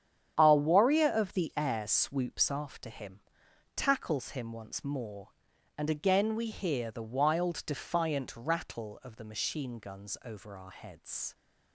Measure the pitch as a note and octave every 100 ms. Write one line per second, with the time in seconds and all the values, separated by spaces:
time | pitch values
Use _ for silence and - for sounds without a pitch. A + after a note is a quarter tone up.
0 | _ _ _ - D#3 D3+ D3 F3+ B3 D#4
1 | D4+ A3 G3 - E3 - D3+ A2+ G#2+ -
2 | - C#3 B2 - - C#3+ C#3+ - A#2 -
3 | G2+ F#2+ _ _ _ _ _ - - C#4
4 | - C#3+ - C3+ A2+ A2+ A2 - C#3+ C#3+
5 | A2 G2+ G2 _ _ _ _ - D3 D3+
6 | G3 F#3+ G#3+ A3 A3+ G#3 F3+ C3 A#2 A#2
7 | A2 B2+ D3+ E3 F3 E3 - C#3 - E3+
8 | E3 C#3+ B2+ - B2+ E3 - - G#2+ G#2+
9 | B2 A2 A2 G#2+ - D#3+ C3 A#2 G2+ G2
10 | G#2 - A#2+ G#2 G#2 F#2+ F#2 - G#2 E2
11 | - - - - _ _ _